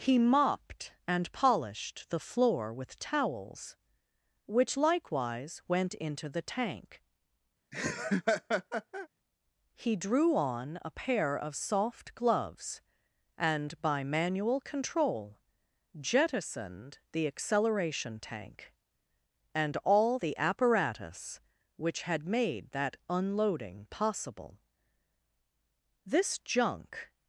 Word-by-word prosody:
He 260 Hz, -1 st, +5 dB
mopped 250 Hz, +5 st, +3 dB
and 175 Hz, -1 st, 0 dB
polished 210 Hz, -, +1 dB
the 165 Hz, -, -1 dB
floor 225 Hz, -, +2 dB
with 130 Hz, +2 st, -10 dB
towels, 295 Hz, -1 st, -3 dB, 0.7 s
which 245 Hz, +7 st, +3 dB
likewise 155 Hz, -, 0 dB
went 180 Hz, +1 st, +1 dB
into 150 Hz, -1 st, -6 dB
the 160 Hz, +4 st, -4 dB
tank. 245 Hz, +8 st, -5 dB, 2.7 s
He 230 Hz, -3 st, -1 dB
drew 265 Hz, -, +3 dB
on 130 Hz, +4 st, -1 dB
a 160 Hz, -, -8 dB
pair 210 Hz, -, 0 dB
of 150 Hz, -1 st, -6 dB
soft 210 Hz, +3 st, -2 dB
gloves 235 Hz, 0 st, 0 dB, 0.6 s
and, 155 Hz, -1 st, 0 dB
by 145 Hz, -4 st, 0 dB
manual 185 Hz, -, +1 dB
control, 270 Hz, -, -2 dB, 0.6 s
jettisoned 140 Hz, -, 0 dB
the 160 Hz, -1 st, +1 dB
acceleration 175 Hz, -, 0 dB
tank 110 Hz, -2 st, -12 dB, 0.8 s
and 155 Hz, -1 st, +1 dB
all 220 Hz, +6 st, +6 dB
the 165 Hz, -, -2 dB
apparatus 190 Hz, -, +1 dB, 0.3 s
which 165 Hz, +2 st, -2 dB
had 160 Hz, -3 st, -1 dB
made 220 Hz, -, -1 dB
that 140 Hz, -1 st, -2 dB
unloading 180 Hz, -, -1 dB
possible. 215 Hz, 0 st, -4 dB, 1.5 s
This 370 Hz, +4 st, +2 dB
junk 245 Hz, 0 st, -1 dB
180 Hz, 90 wpm, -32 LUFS, 145-240 Hz, 2.7 s, all